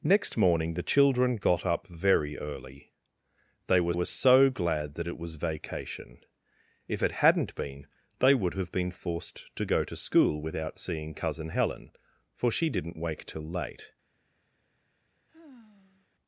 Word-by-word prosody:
Next 200 +6 +3
morning 85 -6 +2
the 90 - -5
children 125 -3 +4
got 90 -5 +1
up 85 +1 -1
very 85 -4 +1
early. 70 -2 -9 0.8
They 95 - +5
were 85 0 0
were 85 0 0
so 130 +5 +6
glad 80 - -2
that 85 0 -4
it 85 - -5
was 85 -1 -7
vacation! 75 -6 -6 0.7
If - - -4
it - - 0
hadn't - - +4
been, 70 0 -7 0.3
they 130 +2 +7
would 95 -9 0
have 95 -2 -4
been 90 -1 -1
forced 85 -1 -6
to - - -1
go - - +1
to - - -8
school 75 0 +2
without 80 0 -5
seeing 80 -3 -3
Cousin 80 +1 -4
Helen, - - -2 0.4
for 120 -1 0
she 165 - +1
didn't 85 - -4
wake 80 -2 -4
till 80 0 -8
late. 260 - -6
85 Hz, 145 wpm, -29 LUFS, 80-100 Hz, 0.8 s, they